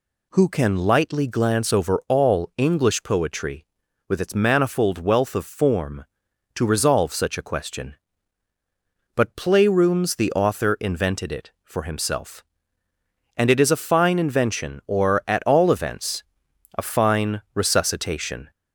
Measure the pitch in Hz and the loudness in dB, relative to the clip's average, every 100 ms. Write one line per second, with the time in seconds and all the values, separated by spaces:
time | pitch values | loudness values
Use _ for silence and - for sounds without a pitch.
0 | _ _ _ - 185 - 113 95 92 127 | _ _ _ 2 2 2 0 2 2 2
1 | 165 147 139 113 113 113 110 107 90 92 | 2 -4 -2 0 0 0 0 0 2 -2
2 | _ 135 135 92 85 - 139 170 120 - | _ 2 4 2 -2 -2 0 2 0 0
3 | - 98 78 - 76 71 _ _ _ _ | -2 -2 -2 -6 -8 -10 _ _ _ _
4 | _ 92 90 101 110 139 131 - 104 87 | _ -4 -2 0 2 2 0 0 0 0
5 | 87 113 131 101 - - 147 107 73 71 | 0 0 0 -4 -8 -2 0 0 -4 -12
6 | - _ _ _ _ - 113 107 147 127 | -16 _ _ _ _ -4 0 2 4 2
7 | 82 - 87 - - 73 - - 69 73 | 0 -2 -6 -6 -8 -8 -8 -12 -12 -16
8 | _ _ _ _ _ _ _ _ _ _ | _ _ _ _ _ _ _ _ _ _
9 | _ - 113 - 180 196 208 185 175 180 | _ -2 -2 -2 2 4 4 4 2 2
10 | 180 - 113 - 101 - 107 104 104 85 | -2 -2 -2 0 0 0 -2 0 -4 -2
11 | 95 95 85 71 - _ _ 90 78 76 | -2 -2 -6 -10 -12 _ _ -8 -6 -6
12 | - 67 - - _ _ _ _ _ _ | -4 -6 -8 -20 _ _ _ _ _ _
13 | _ _ _ - 120 127 139 160 - 165 | _ _ _ -2 2 4 4 2 2 2
14 | 175 180 160 131 120 - 71 69 - 98 | 2 0 0 0 -2 -4 -10 -12 -4 0
15 | 98 98 - 104 - 151 180 104 78 58 | 2 0 0 -2 2 4 4 2 -2 -8
16 | - - _ _ _ _ _ - - - | -10 -10 _ _ _ _ _ -10 -4 0
17 | 110 107 107 104 _ 101 98 98 - 82 | 2 2 -2 -6 _ -4 0 0 0 -6
18 | - 78 - 64 69 _ _ | -6 -6 -8 -10 -14 _ _